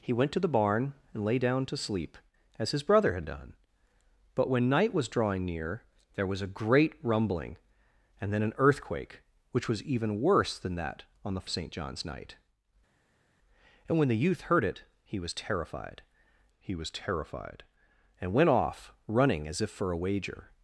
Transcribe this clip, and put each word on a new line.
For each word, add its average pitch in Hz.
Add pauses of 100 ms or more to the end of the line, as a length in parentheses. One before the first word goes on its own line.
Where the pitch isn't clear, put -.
He 127
went 127
to -
the 180
barn 117 (180)
and 110
lay 110
down 127
to 147
sleep, 95 (400)
as 110
his 143
brother 202
had 87
done; 71 (800)
but -
when 123
night 156
was 147
drawing 98
near 85 (320)
there 101
was 95
a 95
great 135
rumbling, 101 (600)
and 101
then 107
an 107
earthquake, 131 (300)
which -
was 110
even 110
worse 143
than 92
that 80 (200)
on 98
the 92
Saint -
John's 69
night, 65 (1500)
and 165
when 147
the 117
youth 165
heard 165
it - (220)
he -
was 85
terrified 76 (580)
he -
was 80
terrified, 71 (580)
and 92
went 156
off, 101 (140)
running 107
as 80
if 107
for 95
a 87
wager. 95 (120)